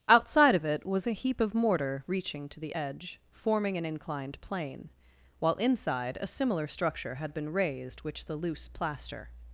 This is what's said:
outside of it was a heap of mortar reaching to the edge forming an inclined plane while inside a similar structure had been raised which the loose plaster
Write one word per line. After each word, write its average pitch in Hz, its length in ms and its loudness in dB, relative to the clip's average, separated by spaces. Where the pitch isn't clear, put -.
outside 254 480 8
of 156 100 2
it 151 200 -2
was 190 220 0
a 240 40 0
heap 254 280 -2
of 214 160 2
mortar 156 520 2
reaching 151 420 -4
to - 100 -12
the 156 160 -6
edge 147 460 -6
forming 208 460 0
an 170 80 -2
inclined 147 560 -6
plane 147 480 -6
while 160 160 4
inside 139 640 0
a - 80 4
similar 190 400 0
structure 143 480 -2
had 147 180 -6
been 151 200 -4
raised 135 480 -2
which - 240 -8
the 156 100 -6
loose 160 320 -4
plaster 143 600 -6